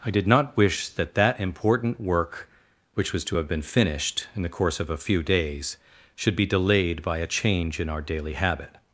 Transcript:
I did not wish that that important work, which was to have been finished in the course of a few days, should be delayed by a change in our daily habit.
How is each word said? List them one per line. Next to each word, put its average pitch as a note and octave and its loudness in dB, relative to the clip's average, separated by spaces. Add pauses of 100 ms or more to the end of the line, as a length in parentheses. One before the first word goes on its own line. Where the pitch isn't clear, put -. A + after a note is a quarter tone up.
I A#2+ -4
did G2+ 0
not C3+ 4
wish G2+ 2
that - -6
that A2 4
important A2 0
work, F2 -2 (460)
which - -2
was F2 -2
to - -4
have D#2+ 0
been D#2+ -2
finished D#2+ 0
in F#2+ -4
the E2+ -6
course F2 0
of D#2 -4
a D#2+ -4
few F#2 0
days, D2+ -2 (400)
should G2 0
be G#2 4
delayed F#2 2
by E2 -4
a E2 -4
change F2 0
in D#2+ -2
our D#2 -4
daily D2+ -6
habit. D#2+ -4 (140)